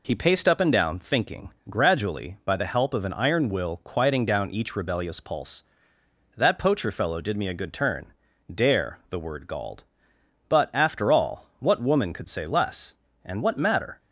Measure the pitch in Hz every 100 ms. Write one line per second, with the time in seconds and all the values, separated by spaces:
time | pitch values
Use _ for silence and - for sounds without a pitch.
0 | - 117 170 185 - 165 175 110 82 87
1 | - 131 104 - - _ - 101 151 170
2 | 101 71 67 98 - 95 92 123 135 117
3 | 95 90 127 165 127 95 87 85 - -
4 | 135 135 110 101 98 104 113 104 87 87
5 | 87 85 - 78 69 - _ _ _ _
6 | _ _ _ - 139 185 190 202 110 -
7 | 90 82 85 104 98 87 90 - 139 73
8 | - _ _ _ - 92 127 117 64 -
9 | _ 87 80 76 73 71 55 50 _ _
10 | _ _ _ _ _ 156 120 131 156 -
11 | 107 143 67 50 - _ 143 208 120 147
12 | 92 80 87 - 80 160 - - - -
13 | _ _ - 95 202 - 190 190 - -
14 | _